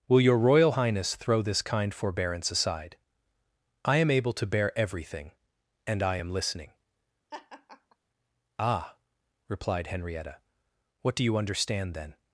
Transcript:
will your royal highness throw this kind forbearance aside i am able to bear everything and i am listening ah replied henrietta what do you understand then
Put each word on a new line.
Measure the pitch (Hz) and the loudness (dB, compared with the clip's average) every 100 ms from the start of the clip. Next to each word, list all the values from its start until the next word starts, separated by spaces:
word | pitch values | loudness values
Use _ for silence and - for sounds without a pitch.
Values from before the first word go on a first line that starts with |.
| - | 6
will | 127 | 6
your | 127 120 | 6 6
royal | 120 147 160 | 6 8 6
highness | 139 120 101 98 | 4 0 0 -4
throw | - - 113 | -6 2 2
this | 107 101 | 2 -2
kind | - 110 101 | -2 -2 -2
forbearance | - 104 95 90 87 - | -2 -4 -2 -4 -4 -4
aside | - 101 80 78 - _ _ _ _ _ _ _ _ | -2 -2 -4 -10 -20 _ _ _ _ _ _ _ _
i | - 143 | 0 2
am | 160 | 4
able | 131 120 | 2 0
to | - 101 | -4 -2
bear | 107 104 - | 0 0 0
everything | 107 90 78 80 76 _ _ _ _ _ | -4 -4 -8 -12 -12 _ _ _ _ _
and | - 104 | -6 -2
i | 95 | 0
am | 92 87 | -2 -4
listening | 92 - 87 73 _ _ _ _ _ _ 302 _ - _ 277 _ _ _ _ _ _ _ - | -4 -4 -8 -14 _ _ _ _ _ _ -18 _ -20 _ -20 _ _ _ _ _ _ _ -4
ah | 110 104 - _ _ _ _ _ _ | -2 -2 -6 _ _ _ _ _ _
replied | 98 - 90 85 | -6 -4 -4 -4
henrietta | 92 87 82 78 - _ _ _ _ _ _ | -8 -8 -8 -12 -16 _ _ _ _ _ _
what | 127 | -4
do | 123 | 0
you | 120 110 | 0 0
understand | 101 98 - 101 92 | -2 -4 -4 -4 -4
then | 82 76 - _ | -8 -12 -16 _